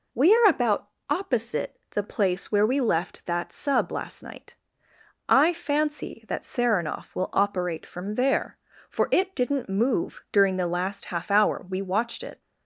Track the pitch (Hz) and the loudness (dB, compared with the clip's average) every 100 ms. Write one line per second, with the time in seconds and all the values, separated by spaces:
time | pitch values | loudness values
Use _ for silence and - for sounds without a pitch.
0 | _ - 311 466 453 - 240 208 _ _ | _ 2 4 6 4 4 0 0 _ _
1 | - - 202 226 - 147 143 _ _ - | -4 -4 0 0 0 -2 -4 _ _ -6
2 | 202 - 190 180 - 208 214 277 233 165 | -4 0 0 0 -2 0 2 2 2 0
3 | 185 - - 175 175 - - 269 175 156 | -2 -10 -4 -4 -4 -4 0 0 0 -6
4 | - - - - - - _ _ _ _ | -4 -6 -6 -12 -16 -20 _ _ _ _
5 | _ _ - 240 320 320 - 294 302 - | _ _ 0 2 2 0 -2 0 0 -4
6 | - - - 185 - - 240 196 160 - | -8 -10 -8 -8 -4 -2 0 0 -2 -6
7 | - 180 185 - 202 190 180 165 - 175 | -8 -6 -2 0 0 0 -2 -4 -8 -8
8 | 196 214 269 180 - _ _ - _ - | -4 0 0 0 -2 _ _ -20 _ -2
9 | 214 330 381 - 247 285 - 196 254 196 | 2 2 0 -2 0 0 0 0 2 0
10 | 165 - _ 208 196 185 175 175 180 - | -2 -10 _ 2 2 2 0 0 -2 -6
11 | - 175 - 208 196 135 175 190 185 196 | -6 -6 2 2 4 0 -4 -4 0 -2
12 | 240 - - - _ _ | -2 -6 -8 -10 _ _